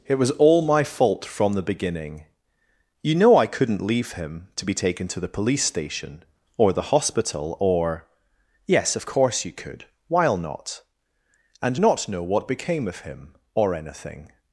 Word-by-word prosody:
It 135 - +1
was 130 0 +2
all 155 +3 +6
my 150 -1 +3
fault 150 +2 0
from 100 -1 -1
the 100 - -1
beginning. 80 -5 -6 0.8
You 155 - +1
know 225 +6 +8
I - - +5
couldn't 105 -8 -2
leave 120 +3 -1
him 80 +1 -11
to - - -5
be 100 - -1
taken 95 -1 -2
to 95 - -6
the 90 - -5
police 125 +10 -1
station, 75 - -4 0.3
or - - +5
the - - -5
hospital, 75 +2 0
or" 85 -3 0 0.6
"Yes, - - +3
of - - -7
course 130 -4 +1
you - - -9
could! - - -14 0.2
While 170 - +3
not?" 85 -3 -9 0.8
"And 125 0 -2
not 220 - +3
know 90 -4 -6
what 100 +7 -2
became 145 +2 -3
of - - -10
him, - - -16 0.2
or 105 -4 +2
anything? 75 -3 -12
100 Hz, 170 wpm, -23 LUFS, 85-140 Hz, 0.8 s, know